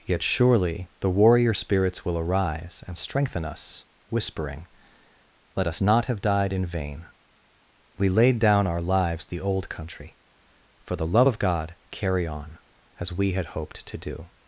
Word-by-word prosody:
Yet -, -, -1 dB
surely 95 Hz, -8 st, +3 dB
the 95 Hz, -, 0 dB
warrior 115 Hz, +5 st, +6 dB
spirits 95 Hz, -3 st, +1 dB
will 85 Hz, -1 st, -1 dB
arise 85 Hz, -1 st, -2 dB
and 90 Hz, -1 st, -9 dB
strengthen 85 Hz, -, -1 dB
us, 80 Hz, -, -2 dB, 0.2 s
whispering: 75 Hz, +2 st, -2 dB, 0.9 s
"Let 95 Hz, -2 st, 0 dB
us 85 Hz, +2 st, 0 dB
not 110 Hz, +4 st, +4 dB
have 120 Hz, -6 st, -3 dB
died 100 Hz, -1 st, +1 dB
in 95 Hz, -1 st, -1 dB
vain. 80 Hz, -2 st, -7 dB, 0.9 s
We 100 Hz, 0 st, +2 dB
laid 115 Hz, +5 st, +4 dB
down 105 Hz, -3 st, +4 dB
our 85 Hz, -1 st, -2 dB
lives 85 Hz, -2 st, 0 dB
the 85 Hz, -, -7 dB
Old 95 Hz, -1 st, -2 dB
Country. 80 Hz, +1 st, -11 dB, 0.7 s
For -, -, -3 dB
the 80 Hz, -, -3 dB
love 120 Hz, +10 st, +6 dB
of 125 Hz, -5 st, +3 dB
God 85 Hz, -4 st, -1 dB, 0.2 s
'carry 95 Hz, -3 st, -1 dB
on,' 75 Hz, 0 st, -9 dB, 0.4 s
as 90 Hz, +1 st, -2 dB
we 100 Hz, +2 st, 0 dB
had 90 Hz, -2 st, -2 dB
hoped 80 Hz, -1 st, -9 dB
to -, -, -7 dB
do." -, -, -9 dB
90 Hz, 160 wpm, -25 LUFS, 85-100 Hz, 0.9 s, warrior